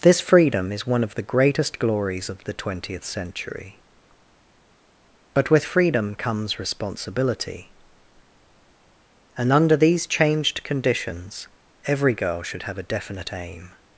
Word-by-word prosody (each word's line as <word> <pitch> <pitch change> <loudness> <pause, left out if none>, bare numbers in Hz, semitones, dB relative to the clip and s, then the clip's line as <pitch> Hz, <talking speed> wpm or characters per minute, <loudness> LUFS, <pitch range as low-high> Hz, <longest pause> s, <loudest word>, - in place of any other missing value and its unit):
This 175 0 +8
freedom 145 - +5
is 105 +2 -6
one 120 -1 +2
of 105 -3 -6
the - - -5
greatest 135 +7 +2
glories 100 -5 -1
of 95 +1 -11
the 105 - -6
twentieth 95 -3 -7
century. 95 0 -8 1.6
But 140 +2 +2
with 155 -2 +7
freedom 145 - +1
comes 110 -2 -3
responsibility, 130 -2 -4 1.7
and 125 +2 +1
under 155 +2 +6
these 165 +2 +4
changed 155 -2 +2
conditions 120 -9 -3 0.4
every 140 -3 +3
girl 85 -3 -3
should - - -8
have - - -8
a - - -10
definite 95 -2 -6
aim. 90 0 -11
115 Hz, 125 wpm, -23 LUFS, 95-145 Hz, 1.7 s, This